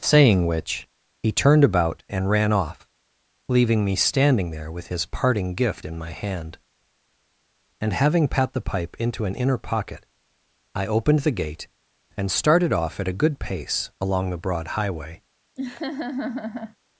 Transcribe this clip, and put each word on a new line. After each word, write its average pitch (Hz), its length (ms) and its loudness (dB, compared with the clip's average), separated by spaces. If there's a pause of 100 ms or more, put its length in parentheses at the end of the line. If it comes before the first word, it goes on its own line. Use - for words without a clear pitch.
saying 117 420 6
which, 82 420 -2 (340)
he 113 100 0
turned 147 320 6
about 87 460 2
and 95 200 -2
ran 104 220 2
off, 92 360 -2 (600)
leaving 117 380 2
me 98 100 0
standing 120 560 2
there 78 200 -8
with 85 160 -10
his - 180 -4
parting 104 480 0
gift 110 340 -2
in 82 140 -6
my 82 140 -8
hand. 82 460 -6 (1200)
And 110 140 0
having 151 340 2
pat - 260 0
the 123 80 -4
pipe - 360 -4
into 117 260 -2
an 92 100 -2
inner 127 240 0
pocket, - 460 -6 (720)
I - 120 -2
opened 110 340 2
the 147 100 0
gate 80 380 -6 (480)
and 98 140 -4
started 165 420 2
off 82 280 -2
at 92 80 -2
a 92 40 -2
good 143 260 0
pace - 520 -6 (100)
along 95 300 0
the 90 80 -4
broad 85 300 -4
highway. 85 520 -6 (1800)